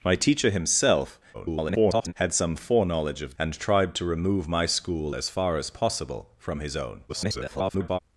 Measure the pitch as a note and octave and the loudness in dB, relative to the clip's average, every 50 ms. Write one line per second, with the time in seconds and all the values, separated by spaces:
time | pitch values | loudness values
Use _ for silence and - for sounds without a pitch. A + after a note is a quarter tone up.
0 | - F#2 F#2 F2+ - C#3 D3 C#3 - A2+ G2 F#2+ E2 D#2+ - - - C3 F#2+ D2 | 4 2 2 4 4 2 4 4 2 2 2 2 0 2 2 2 4 4 4 4
1 | C2 - - - _ - - G#1 - - D#2+ D#2 D#2 D#2 F#2+ A2 A2 G2+ F2 - | 2 -2 -8 -20 _ -18 -16 -10 -6 -4 -2 -2 0 0 4 4 4 6 4 2
2 | - F2 E2+ - F2+ F2 - - F2+ E2+ E2 E2 - - A#2+ A#2 G2+ F2 E2+ D#2+ | 0 -2 -2 -2 -2 0 0 0 0 0 -2 -6 0 2 4 4 4 4 0 0
3 | D2+ D2+ C#2+ C#2 D2 C2+ C2 - D#2+ D#2+ D#2+ - - - G#2 G2 F#2+ F2+ - - | -2 -2 -4 -6 -8 -10 -4 -4 -4 -4 -4 -6 0 2 4 4 4 2 0 -4
4 | F2+ F2 E2 E2 F2 F#2+ G2+ G2 E2 D#2+ E2+ E2+ E2+ E2+ - - - - F2 D#2+ | -2 -2 -2 0 0 0 0 0 0 0 0 0 0 0 -2 -4 -2 -4 -4 -2
5 | D2+ D2 C#2 B1+ - - - F#2+ F#2 F2+ E2 D2+ C#2 - - - A#2 A2+ - - | -2 -4 -4 -4 -6 -4 -4 -2 0 0 0 -2 -4 -6 -4 -2 -2 -2 -2 -4
6 | D#2 B1+ B1+ G#1+ - _ _ _ - - D2+ D2 D2+ D2 C2+ D2+ C2+ A#1 G1+ G1+ | -6 -8 -8 -10 -12 _ _ _ -8 -6 -6 -4 -6 -6 -4 -6 -6 -6 -10 -14
7 | - - - - - G2+ G2 - - - - - F#2+ F#2+ - F#2+ F#2 F2+ F#2 F2+ | -12 -10 -8 -4 -4 -4 -4 -4 -8 -8 -4 -4 -4 -2 0 -2 -2 -2 -4 -4
8 | _ _ _ | _ _ _